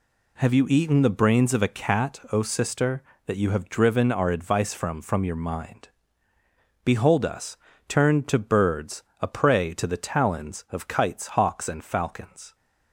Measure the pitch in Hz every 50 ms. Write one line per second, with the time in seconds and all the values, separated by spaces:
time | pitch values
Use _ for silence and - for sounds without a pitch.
0 | _ _ _ _ _ _ _ - 135 123 123 135 131 - 135 147 165 156 143 143
1 | 139 120 95 - 110 107 113 120 127 123 131 110 104 95 _ - - - 101 107
2 | 123 139 - - - - - 107 110 - - - 113 - - - 123 127 131 135
3 | _ _ _ _ _ - 98 95 101 98 101 104 90 _ - - 113 117 110 123
4 | 120 123 120 95 92 90 87 82 85 - 101 104 104 - - - - 85 82 80
5 | - - 110 98 95 90 82 80 82 85 82 80 80 - - - - _ _ _
6 | _ _ _ _ _ _ _ _ _ _ _ _ _ _ _ _ _ 123 123 113
7 | 120 147 170 143 104 78 73 - - - - _ _ _ _ _ _ _ - 147
8 | 143 147 151 147 131 - - 117 104 _ 113 104 98 90 80 76 76 76 - -
9 | _ _ _ _ - 98 - - - 143 131 98 87 82 82 - - 87 90 -
10 | - - - 151 135 104 87 76 76 76 - - - _ - 87 - - - -
11 | 120 90 - - - - - - 104 - - - - - 80 78 - - - 95
12 | 85 85 _ - - - _ - - - _ _ _ _ _ _ _ _